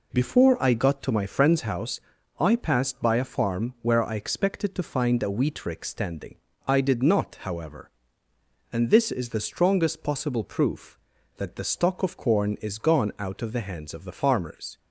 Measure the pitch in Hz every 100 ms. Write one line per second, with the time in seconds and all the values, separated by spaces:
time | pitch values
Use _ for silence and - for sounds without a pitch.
0 | _ 123 123 247 262 - 131 120 135 -
1 | - 110 98 - 147 165 117 90 113 -
2 | _ _ _ _ 170 233 - 127 127 -
3 | 117 117 131 - 104 92 117 - 117 117
4 | - 110 - - 196 - 196 - 170 131
5 | 123 120 104 101 147 - - 80 - -
6 | 95 80 - - _ _ - 135 135 123
7 | 135 190 - - 98 85 80 71 - _
8 | _ _ _ _ _ _ _ 117 117 214
9 | - 123 123 110 - - 180 196 165 -
10 | - 143 151 123 101 - 131 - - _
11 | _ _ _ _ 98 - - - 180 180
12 | 185 - 127 107 101 104 107 - 156 160
13 | 104 - 98 95 110 117 98 85 76 80
14 | 92 - 143 117 82 - - - _